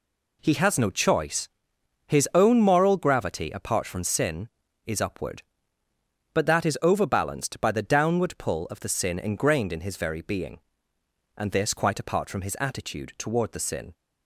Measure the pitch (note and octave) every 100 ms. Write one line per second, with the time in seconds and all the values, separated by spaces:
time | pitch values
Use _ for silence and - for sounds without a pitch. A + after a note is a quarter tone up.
0 | _ _ _ _ - C#3 G3 F#3 G#2+ -
1 | - A#2 D2 - - _ _ _ _ _
2 | _ D3 C3 - G#3 A#3+ G3+ F3+ G3 G3
3 | C#3+ C3 F#2 - D#2+ F#2+ - G#2+ - F#2+
4 | F2 - G#2+ D#2+ A2 _ _ _ - G#2+
5 | F#2+ - B1+ - _ _ _ _ _ _
6 | _ _ _ D#3+ D3+ E3 E3 C#3 E3 G3+
7 | E3 A#2+ D#2 C#2+ - - A2+ G#2 G2+ C#3+
8 | D#3+ F3 F3+ - - D#2+ - - - -
9 | F#2 F2 G#2+ G2+ C3+ D3+ F#2+ E2 F#2+ F2+
10 | E2 D#2+ - G2 C#2+ - _ _ _ _
11 | _ _ _ - G#2 G2 G#2 - G#2 G2
12 | - F2+ C#2+ G2+ F#2+ - C3+ A2 - D#2
13 | C2+ - - A#2 G#2+ - - C#2 D2 -
14 | _ _